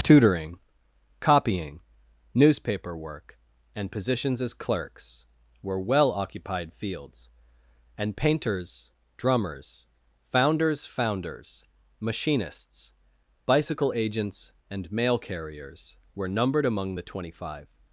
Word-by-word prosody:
Tutoring, 90 - +8 0.6
copying, 95 - +3 0.5
newspaper 115 - +4
work, 75 -4 -13 0.4
and 95 -2 -5
positions 125 +4 -1
as 120 -2 -2
clerks - - -6 0.4
were 95 -1 -3
well 135 +9 +5
occupied 95 -3 -5
fields; 70 - -9 0.7
and 105 -1 -3
painters, 95 - -1 0.3
drummers, 90 - -1 0.5
founders 150 +3 +3
founders, 105 -8 -4 0.3
machinists, 115 - -3 0.5
bicycle 150 -1 +3
agents, 110 -3 -3 0.2
and 95 -1 -8
mail 120 +2 +2
carriers 75 -8 -9 0.2
were 95 -1 -4
numbered 125 +9 +2
among 95 -6 -1
the 90 - -7
twenty 90 -1 -9
five. 75 -3 -11
100 Hz, 95 wpm, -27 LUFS, 85-125 Hz, 0.7 s, Tutoring